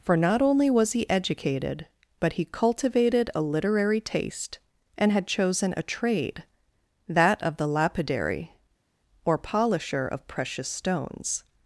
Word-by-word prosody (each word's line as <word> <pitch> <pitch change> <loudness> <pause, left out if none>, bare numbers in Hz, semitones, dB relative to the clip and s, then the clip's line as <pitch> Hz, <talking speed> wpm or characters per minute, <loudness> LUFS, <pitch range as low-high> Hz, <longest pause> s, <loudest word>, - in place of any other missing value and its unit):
For 180 -2 +4
not 170 +9 +3
only 280 0 +5
was 225 -3 +4
he 235 - -2
educated, 160 -4 -2 0.3
but 165 -2 +1
he 175 - -2
cultivated 240 - +2
a - - 0
literary 205 +8 +1
taste, - - -5 0.4
and 210 0 +4
had 200 -3 +1
chosen 185 -1 +1
a 160 - -2
trade, 235 +4 -2 0.6
that 170 +4 +5
of 165 -2 -2
the 150 -2 -1
lapidary, 150 -2 -1 0.7
or 165 -2 +2
polisher 180 - -1
of 135 - -8
precious 130 0 -5
stones. 185 -2 -3
185 Hz, 135 wpm, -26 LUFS, 160-220 Hz, 0.7 s, only